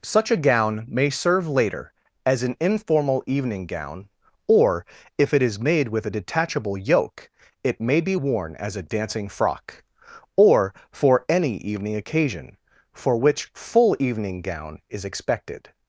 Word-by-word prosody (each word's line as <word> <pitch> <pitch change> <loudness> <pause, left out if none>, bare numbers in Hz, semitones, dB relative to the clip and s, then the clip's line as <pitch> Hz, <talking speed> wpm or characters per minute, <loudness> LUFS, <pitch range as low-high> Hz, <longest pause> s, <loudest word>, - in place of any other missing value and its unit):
Such 220 +2 +1
a 230 - +4
gown 110 -7 +2
may 135 +3 +1
serve 175 +5 +1
later 140 -3 -1 0.3
as 130 -1 +2
an 125 -1 -2
informal 160 -8 +1
evening 120 -9 -3
gown, 85 +5 -9 0.4
or, 445 +3 +5 0.3
if 145 +1 +2
it 145 - +5
is 115 -5 0
made 145 0 +2
with 110 0 -3
a 105 - -4
detachable 105 - -3
yoke, 95 - 0 0.3
it - - -1
may 130 +8 +2
be 190 +3 -1
worn 115 - -2
as 105 +1 -7
a 100 - -6
dancing 110 +3 -4
frock - - -4 0.5
or 95 0 +6 0.2
for 130 -3 +3
any 155 - +1
evening 105 +1 -5
occasion 140 - -2 0.4
for 120 -3 0
which 145 +4 +1
full 235 -1 +3
evening 110 -8 -3
gown 80 -5 -8
is 100 -1 -9
expected. 100 - -5
125 Hz, 150 wpm, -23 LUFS, 100-150 Hz, 0.5 s, or